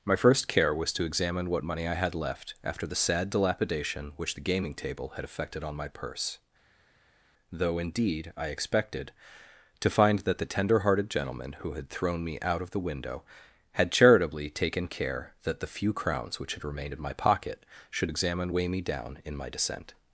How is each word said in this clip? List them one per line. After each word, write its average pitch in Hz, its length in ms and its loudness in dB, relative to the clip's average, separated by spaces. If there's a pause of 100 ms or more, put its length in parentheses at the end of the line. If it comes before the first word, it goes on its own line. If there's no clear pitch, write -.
My 95 120 4
first 123 320 6
care 76 260 4
was 80 200 -2
to 92 100 -2
examine 87 460 -2
what 85 140 0
money 82 240 -4
I 85 60 -2
had 87 220 0
left 76 480 -6
after - 240 -4
the 76 80 -6
sad 92 340 0
dilapidation 85 880 0
which 85 180 -6
the - 80 -10
gaming 92 320 -2
table 67 420 -8
had - 80 -6
effected 76 400 -8
on 76 120 -6
my 73 140 -8
purse, - 500 -8 (1120)
though, 85 260 0
indeed, 85 560 0
I - 120 -4
expected - 680 -2 (680)
to 101 100 2
find 104 300 6
that - 180 -2
the - 80 -2
tender 101 340 2
hearted 101 300 2
gentleman 65 500 -4
who 78 140 -6
had 76 160 -10
thrown 87 340 -2
me 80 160 -6
out 85 220 0
of 90 80 -8
the 101 100 -2
window 67 440 -6 (480)
had 90 200 2
charitably 82 560 8
taken 90 400 -2
care 67 540 -4
that - 180 -4
the - 60 -4
few - 260 -2
crowns 67 480 -4
which - 140 -6
had - 100 -10
remained 71 300 -6
in 71 100 -10
my 69 120 -6
pocket - 520 0 (240)
should - 200 -2
examine 87 460 -2
weigh 87 160 2
me 92 140 -2
down 69 420 -6
in 73 140 -6
my 67 100 -8
descent. - 460 -6 (200)